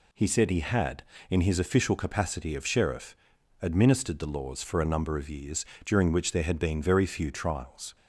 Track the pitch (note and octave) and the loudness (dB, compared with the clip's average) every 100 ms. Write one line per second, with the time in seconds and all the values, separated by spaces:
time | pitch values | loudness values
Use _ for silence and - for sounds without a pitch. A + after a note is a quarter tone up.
0 | _ _ G2+ - G2+ F2 D2+ A#2+ C#2+ - | _ _ 0 2 2 2 0 0 -2 -6
1 | - - - F#2 F2+ F#2 F2 - - G2 | -18 -20 -2 2 4 2 2 0 2 -2
2 | - - F#2+ - D#2+ C#2+ - B2 E2+ B1 | -2 -2 -4 -4 -6 -6 -2 0 0 -2
3 | - - _ _ _ _ F#2 E2+ B2 B2+ | -12 -20 _ _ _ _ -2 4 6 4
4 | - D2+ D2+ C#2+ C2 C2 - F2 D#2+ D#2+ | 0 -6 -6 -6 -8 -10 -4 0 2 0
5 | D#2+ D2+ C#2+ D2 C#2 D#2 - - - G#2 | 0 -4 -6 -10 -8 -8 -8 -14 2 4
6 | F2 E2+ - F2 D#2+ D#2+ E2 D#2 E2 F#2+ | 6 4 0 -2 -2 0 -2 -2 2 2
7 | F#2+ - D2+ - E2+ D2 B1 - - - | 2 -2 -6 -4 -4 -4 -8 -16 -18 -16